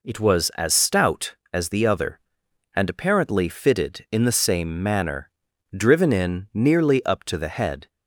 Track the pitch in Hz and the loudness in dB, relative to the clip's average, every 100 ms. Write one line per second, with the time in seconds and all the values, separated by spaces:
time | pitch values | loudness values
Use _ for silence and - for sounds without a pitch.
0 | - 107 107 90 85 - 82 - - 196 | -12 0 2 4 0 -4 -2 0 2 2
1 | 131 - - _ _ 90 85 101 110 98 | 2 0 -10 _ _ -6 -4 0 0 0
2 | - - _ _ _ _ _ - 95 90 | -2 -8 _ _ _ _ _ -4 -4 -4
3 | 180 202 160 101 85 - 143 107 71 - | -2 0 0 -2 -2 0 0 2 -2 -8
4 | - 110 120 - - 90 82 82 98 104 | -4 0 0 0 0 -2 -2 -4 -2 -2
5 | 85 69 - _ _ _ _ 95 110 160 | -2 -6 -12 _ _ _ _ 0 4 6
6 | 180 101 90 90 101 107 131 170 151 135 | 4 2 0 -4 -6 0 2 2 2 2
7 | - 95 - 82 78 - 95 69 - _ | 0 -4 -4 -6 -6 -4 -6 -6 -14 _